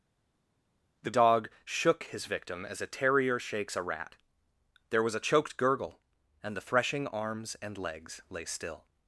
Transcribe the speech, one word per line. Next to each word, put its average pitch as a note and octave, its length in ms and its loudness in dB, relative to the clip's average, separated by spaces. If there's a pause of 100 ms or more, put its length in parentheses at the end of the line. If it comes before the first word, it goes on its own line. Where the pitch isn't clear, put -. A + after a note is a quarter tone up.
(1040)
The A#2 80 -2
dog A#2 380 6 (160)
shook - 400 2
his - 220 -10
victim F2+ 400 -6
as G2+ 160 -10
a G2 60 -4
terrier C3 520 2
shakes G#2 380 -4
a F#2 60 -2
rat. D#2+ 340 -6 (720)
There A2+ 140 2
was A2+ 120 0
a A2 60 -4
choked - 360 2
gurgle, B2 440 0 (420)
and G#2 140 -6
the F#2 40 -6
threshing C3 460 0
arms A2 540 -6
and G#2 160 -10
legs E2 520 -8
lay E2+ 160 -8
still. D#2+ 400 -8 (220)